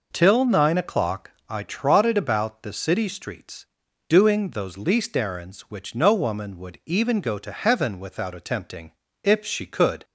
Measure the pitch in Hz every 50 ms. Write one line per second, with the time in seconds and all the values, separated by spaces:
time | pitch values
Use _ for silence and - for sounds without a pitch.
0 | _ _ - - 165 185 214 247 262 247 220 160 147 156 160 139 - - - 123
1 | 90 87 95 95 _ - _ _ _ _ 110 104 101 - - - - 135 160 190
2 | 214 233 220 202 139 127 113 107 107 110 - _ - 107 95 - - 156 175 214
3 | 226 190 - - - - 85 - - - - - - _ _ _ _ _ _ _
4 | _ _ 156 180 214 214 208 214 208 175 123 107 98 95 87 98 104 143 214 240
5 | - - - 135 110 98 92 87 87 90 92 - - _ 104 98 - - - 117
6 | 147 196 226 202 147 113 104 104 104 101 95 85 92 92 87 - _ - 170 202
7 | 226 233 233 208 143 120 107 98 - 104 92 - - 208 247 202 151 117 98 90
8 | 95 92 - - 101 92 87 87 _ - 127 107 85 _ - 85 82 80 _ _
9 | _ _ _ _ _ 196 214 208 208 - - - 92 - - - 175 113 82 82
10 | - _